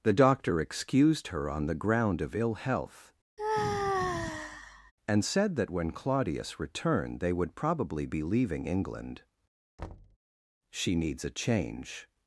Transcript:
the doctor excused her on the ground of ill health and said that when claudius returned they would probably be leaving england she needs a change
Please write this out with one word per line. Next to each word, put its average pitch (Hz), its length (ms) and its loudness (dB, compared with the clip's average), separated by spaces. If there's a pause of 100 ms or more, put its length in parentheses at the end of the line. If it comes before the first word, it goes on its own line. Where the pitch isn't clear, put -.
the 110 100 4
doctor 131 460 6
excused 143 680 2
her 73 220 -2
on 73 180 -2
the 82 80 0
ground 101 460 2
of 71 140 -4
ill 113 200 0
health - 580 -6 (1900)
and 104 160 4
said 196 340 0
that 98 140 0
when 85 200 0
claudius 110 680 -2
returned 73 640 -2
they 87 120 2
would 87 220 0
probably 85 520 -2
be 76 160 -2
leaving 85 440 0
england 64 560 -2 (1500)
she - 240 0
needs 80 300 0
a 69 60 -4
change 64 760 -4 (180)